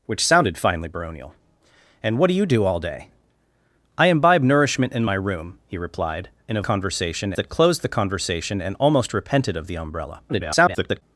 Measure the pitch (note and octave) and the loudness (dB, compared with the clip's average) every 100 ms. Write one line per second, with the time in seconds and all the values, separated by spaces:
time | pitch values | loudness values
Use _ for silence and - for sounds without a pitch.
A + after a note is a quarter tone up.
0 | - A2 - E3+ A2+ D#2+ G2+ E2+ D#2+ E2+ | -6 -2 4 4 4 0 0 0 -6 -8
1 | E2 D#2 C2 _ _ _ _ _ _ _ | -10 -12 -18 _ _ _ _ _ _ _
2 | A2+ A#2 F3+ F#3 G3+ A#2 F#2+ F2 E2 C2+ | -2 2 2 2 0 2 2 -2 -6 -12
3 | - _ _ _ _ _ _ _ _ - | -18 _ _ _ _ _ _ _ _ 2
4 | E3+ D#3+ E3 F3+ B2+ C#3+ C#3+ - B2+ B2 | 4 6 6 6 6 4 2 0 -2 0
5 | A2 G2 G2 F2 E2+ - _ F2 E2+ - | 0 0 -2 -4 -8 -16 _ -8 -8 -4
6 | E2 D#2+ F#2+ _ - G#2+ G2 G2+ F#2+ - | -4 -6 -12 _ -6 -4 0 -2 -2 -4
7 | E2+ E2 G#2 G2 - - E3 E3 - - | -4 -4 -4 -4 -4 2 2 2 -4 -2
8 | G2 F#2+ - E2+ - G2+ F2 G2 C#3+ D3 | -2 -4 -4 -4 -4 -6 -6 0 2 4
9 | A2+ G2+ - C#3 C3 E2 E2 E2+ D#2+ D#2+ | 0 -4 0 0 0 -6 -6 -8 -8 -8
10 | C#2+ - _ G#2 E2 D#3 F3 - - F#2+ | -10 -14 _ -4 0 2 2 2 -4 -4
11 | _ | _